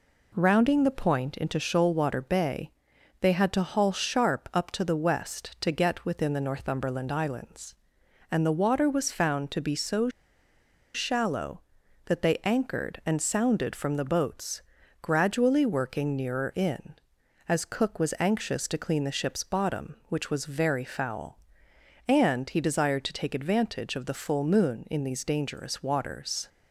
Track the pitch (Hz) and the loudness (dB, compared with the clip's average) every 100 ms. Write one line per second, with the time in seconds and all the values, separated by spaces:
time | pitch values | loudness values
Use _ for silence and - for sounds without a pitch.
0 | _ _ _ - 180 208 240 285 269 269 | _ _ _ 2 4 6 6 6 4 2
1 | 180 135 127 - 156 156 - 175 175 160 | 0 2 0 -4 -2 -2 0 4 4 4
2 | 147 127 131 185 156 - 151 _ _ _ | 0 -2 0 0 0 -4 -10 _ _ _
3 | _ _ 185 180 190 196 180 - 202 185 | _ _ 2 4 2 2 0 2 2 0
4 | - 254 226 135 - 180 - - 175 156 | -2 2 2 0 -2 -2 -2 -4 0 2
5 | 165 151 - - - - 175 151 175 - | 2 0 -4 -12 -12 -4 -4 2 0 0
6 | 175 170 151 143 139 139 - 135 131 127 | -6 -2 0 0 -2 -4 -4 -2 -2 -4
7 | 131 143 156 120 - - - _ _ _ | -4 -2 -2 -6 -12 -18 -18 _ _ _
8 | _ _ _ 160 160 156 202 269 294 277 | _ _ _ 2 2 4 2 4 2 2
9 | - - 165 143 143 160 147 143 - 208 | -2 0 0 0 -2 -4 -2 -2 -2 0
10 | 240 - _ _ _ _ _ _ _ - | 0 -4 _ _ _ _ _ _ _ -8
11 | - 240 220 127 71 - _ _ _ _ | -2 0 0 -2 -6 -10 _ _ _ _
12 | - 170 165 - 196 247 262 - - - | -2 2 2 2 2 0 0 -4 -6 -6
13 | - 156 - 208 247 214 123 - 143 143 | -2 0 0 2 2 2 0 -2 -2 -2
14 | 139 170 135 - - - - _ - _ | 0 0 0 -4 -10 -10 -14 _ -20 _
15 | - 156 190 240 247 285 269 143 127 - | 0 2 2 4 4 4 2 2 -2 -2
16 | 143 139 127 127 135 - 190 123 - - | -2 -2 -2 -2 -2 0 -2 -2 -10 -20
17 | _ _ _ _ - 170 - - 214 - | _ _ _ _ -2 -2 -2 0 0 2
18 | 160 - 180 220 - 127 - 156 - 151 | -2 2 0 0 -2 -4 -2 -4 0 0
19 | 139 - 135 - - 190 196 - - - | 0 -2 -4 -4 -4 -2 0 -2 -8 -16
20 | _ 160 - 147 151 139 160 131 127 - | _ -6 -2 -4 -4 0 0 0 -4 -6
21 | 127 104 73 - - - - - - - | -4 -6 -10 -16 -20 -20 -20 -20 -20 -10
22 | - 285 196 127 135 170 151 143 147 139 | 2 4 4 2 0 0 0 2 2 0
23 | - - 147 139 143 220 226 - 113 - | -4 -6 -4 -4 0 0 0 -4 -6 -6
24 | 143 139 - 147 147 208 165 117 - 156 | -6 -8 -2 0 4 4 4 -2 -4 -4
25 | 135 127 - 151 139 - - - 135 143 | -2 -4 -2 -2 -2 -8 -10 -6 -2 -2
26 | - - - - - _ _ | -4 -10 -8 -8 -8 _ _